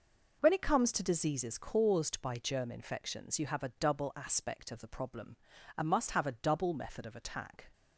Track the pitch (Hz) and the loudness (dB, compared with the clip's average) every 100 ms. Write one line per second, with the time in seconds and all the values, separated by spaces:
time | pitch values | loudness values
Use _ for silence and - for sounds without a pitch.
0 | _ _ _ _ 311 370 - 294 240 - | _ _ _ _ 6 6 4 4 4 2
1 | 185 170 160 139 117 - - 220 220 185 | 0 0 0 -2 -4 -8 0 4 6 4
2 | 151 - 135 120 - 135 120 117 - 127 | 2 -4 -4 -4 -2 -2 -2 -6 -6 -6
3 | - 110 - - 139 156 131 _ 151 143 | -6 -10 -6 -4 -2 -2 -4 _ 2 2
4 | 143 - 131 - - - - 117 117 - | -4 -6 -4 -4 -4 -8 -10 -12 -12 -6
5 | 131 120 - 123 - - - - 156 196 | -6 -6 -12 -16 -20 -20 -12 -4 0 0
6 | - 185 147 120 156 160 180 151 120 - | 2 0 0 0 0 2 0 -2 -6 -8
7 | 117 117 - - 101 - - - _ | -10 -10 -8 -8 -10 -14 -20 -20 _